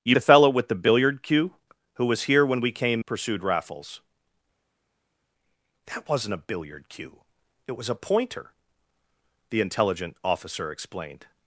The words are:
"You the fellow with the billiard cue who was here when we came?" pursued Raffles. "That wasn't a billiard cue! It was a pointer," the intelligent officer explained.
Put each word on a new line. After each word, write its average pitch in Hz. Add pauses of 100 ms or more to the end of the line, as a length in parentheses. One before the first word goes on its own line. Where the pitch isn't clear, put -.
"You 123
the 131
fellow 143
with 123
the 107
billiard 123
cue 160 (400)
who 123
was 117
here 143
when 127
we 123
came?" 117
pursued 104
Raffles. 82 (1900)
"That -
wasn't 113
a 85
billiard 76
cue! - (440)
It 135
was 110
a 120
pointer," - (1000)
the 110
intelligent 92
officer 87
explained. 76 (200)